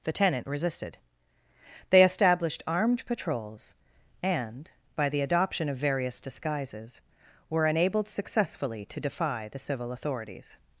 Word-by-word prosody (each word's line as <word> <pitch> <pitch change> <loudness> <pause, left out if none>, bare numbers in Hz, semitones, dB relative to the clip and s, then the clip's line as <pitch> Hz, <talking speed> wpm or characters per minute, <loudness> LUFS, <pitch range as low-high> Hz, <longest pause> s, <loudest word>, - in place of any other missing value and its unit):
The 160 - -2
tenant 165 - +1
resisted. 150 +4 -1 0.9
They 185 0 +10
established 180 -3 +4
armed 220 +10 +1
patrols, 120 - -6 0.5
and, 140 -7 -3 0.2
by 145 -2 +1
the 145 0 -1
adoption 170 +1 0
of 140 - -4
various 130 -2 0
disguises, 130 -5 -3 0.5
were 160 0 +2
enabled 185 +7 +1
successfully 165 - -1
to - - -6
defy 140 -6 -4
the 135 - -9
civil 125 -3 -3
authorities. 125 -6 -6
150 Hz, 120 wpm, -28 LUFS, 125-180 Hz, 0.9 s, They